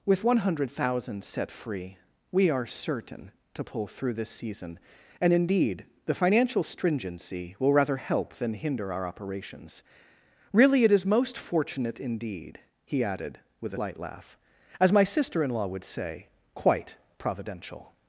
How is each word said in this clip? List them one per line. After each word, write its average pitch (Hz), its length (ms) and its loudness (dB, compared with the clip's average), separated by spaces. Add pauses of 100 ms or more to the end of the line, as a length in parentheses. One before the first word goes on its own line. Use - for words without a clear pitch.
With 196 200 2
one 240 140 4
hundred 165 340 0
thousand 127 520 -2
set - 280 -6
free 95 460 -8 (340)
we 185 180 4
are 131 160 0
certain - 640 -8 (240)
to 147 100 -8
pull 110 220 -4
through 123 300 -4
this 110 160 -4
season, 92 480 -8 (400)
and 175 120 4
indeed, 170 540 2 (220)
the 147 80 0
financial 208 480 4
stringency 92 960 -4
will 135 120 4
rather 143 260 4
help 120 360 -2
than 113 220 -4
hinder 107 360 -4
our 92 140 -2
operations. 98 760 -10 (680)
Really 262 320 8
it 214 80 6
is 190 140 4
most 220 320 2
fortunate. 131 640 -2
Indeed," 110 600 -6 (220)
he 135 200 0
added, 90 380 -4 (200)
with 104 140 -6
slight 98 280 -6
laugh, - 400 -12 (420)
"as 180 100 8
my 202 120 8
sister 190 400 0
in 131 80 0
law 110 160 0
would 92 180 -6
say, 87 440 -8 (260)
quite - 400 2 (240)
providential!" 92 760 -8 (160)